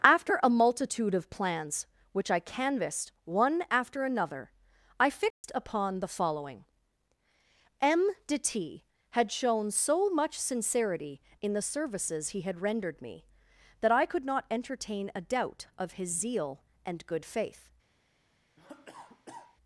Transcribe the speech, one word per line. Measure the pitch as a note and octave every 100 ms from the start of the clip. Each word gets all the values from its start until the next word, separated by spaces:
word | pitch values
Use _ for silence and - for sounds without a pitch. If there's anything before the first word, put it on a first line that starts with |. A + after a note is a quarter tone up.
After | C4 E4 - G4
a | B3+
multitude | A#3 A#3 A#3+ - - G#3+
of | F#3 -
plans | - F#3+ E3 D#3 - - _ _
which | G3 G3+
I | F3
canvassed | - - C4 C4+ D#3 - - _
one | - F3+ B3+ E4 F4
after | A#3+ B3 C#4
another, | C4+ A#3+ E3+ C3+ - _ _ _ _ _
I | C4+
fixed | - G#4+ _ -
upon | B3 - G#3+ G3 F#3+
the | F3+
following: | - E3+ D3+ C#3+ A#2 - _ _ _ _ _ _ _ _ _ _ _
M. | C#4+ E4+ G4 F#4+
de | - D4
T | - A3 D#3+ - _ _ _
had | A#3+ A3+
shown | - B3 A3 G#3
so | - - E4 G4+
much | E4 D4+ -
sincerity | - B3 G#3+ B3 A3 E3 D3 C#3 _ -
in | G#3
the | G#3 -
services | C#4+ D4+ G3 - D#3+ D3+
he | G3+
had | F#3 E3+
rendered | G3+ A3+ F#3 -
me, | A#2+ F2 - _ _ _ - _
that | A3
I | A#3
could | D#4 F4
not | C4 C4+ -
entertain | A3+ B3 B3+ - G3+ G3 G3
a |
doubt | E3 B3+ F#3+ - - -
of | F#3 -
his | F3+
zeal | E3+ G#3+ G3+ D3 C#3+ _ _
and | - E3+ -
good | D#3+
faith. | - A3+ G3+ - - _ _ _ _ _ _ _ _ _ - D4+ - - - - - A#5 A#5 _